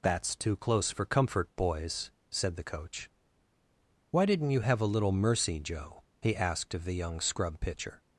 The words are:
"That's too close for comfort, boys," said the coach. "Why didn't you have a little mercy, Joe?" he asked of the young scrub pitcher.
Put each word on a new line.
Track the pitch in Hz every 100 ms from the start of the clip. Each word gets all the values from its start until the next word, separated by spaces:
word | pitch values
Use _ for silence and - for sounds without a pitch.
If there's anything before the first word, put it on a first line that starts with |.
"That's | 95 85 -
too | - 110
close | 101 - 110 -
for | -
comfort, | 98 139 135 98 85 -
boys," | 92 78 82 - - _ _
said | - 98 85
the |
coach. | - 82 82 - - _ _ _ _ _ _ _ _ _ _
"Why | 170
didn't | 202 190 147
you | 135
have | 113 120
a | 110
little | 107 104
mercy, | 95 107 117 - 80
Joe?" | 76 85 - - _ _
he | 113
asked | 104 90 82 -
of | 87 87
the |
young | 90 85 82
scrub | - - 85 80
pitcher. | - 78 - - _